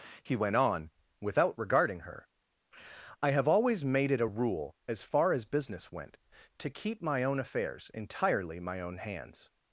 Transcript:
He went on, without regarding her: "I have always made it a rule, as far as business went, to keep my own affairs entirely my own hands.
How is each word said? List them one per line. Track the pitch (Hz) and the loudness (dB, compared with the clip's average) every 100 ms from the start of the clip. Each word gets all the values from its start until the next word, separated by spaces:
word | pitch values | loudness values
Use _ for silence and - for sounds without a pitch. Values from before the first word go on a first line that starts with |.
| - - | -20 -20
He | - | -4
went | 120 104 | 0 4
on, | 113 131 87 80 _ _ _ | 4 4 0 -6 _ _ _
without | 104 120 170 - | 0 2 2 0
regarding | 101 131 160 90 | 2 4 4 -2
her: | - - _ _ _ _ _ - - - - - | -10 -14 _ _ _ _ _ -20 -20 -18 -20 0
"I | 143 | 2
have | 139 135 | 4 4
always | 190 247 214 | 4 4 2
made | 139 135 139 | 2 2 4
it | 131 | 2
a | |
rule, | 113 104 120 87 71 _ - | 2 2 0 0 -4 _ -8
as | 113 | -6
far | - 147 175 | 0 2 2
as | 143 | 0
business | 107 147 139 92 - | 0 -2 -2 -8 -8
went, | 85 73 - _ - - _ | -12 -12 -16 _ -20 -20 _
to | 143 | -10
keep | - 214 226 | -4 -6 -2
my | 165 135 | -2 0
own | 131 139 | 0 0
affairs | 120 123 90 64 - | -2 -2 -2 -6 -12
entirely | - 104 - 190 120 87 85 | -10 -8 0 2 2 -2 -6
my | 90 92 | -6 -4
own | 87 90 | -6 -8
hands. | 107 90 60 - - _ _ | -8 -10 -10 -16 -20 _ _